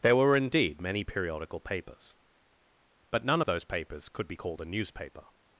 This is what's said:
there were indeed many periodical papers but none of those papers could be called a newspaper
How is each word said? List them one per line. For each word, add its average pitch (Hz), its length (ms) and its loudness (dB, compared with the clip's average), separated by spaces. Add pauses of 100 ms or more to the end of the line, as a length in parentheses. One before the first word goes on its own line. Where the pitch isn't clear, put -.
there 120 140 6
were 135 200 6
indeed 127 460 2
many 95 220 -2
periodical 82 560 -4
papers - 560 -8 (960)
but 117 120 -2
none 147 180 2
of 165 100 0
those 85 180 0
papers 78 440 -8
could - 180 -6
be 87 100 -8
called 82 260 -6
a 80 40 -8
newspaper 92 600 -8 (340)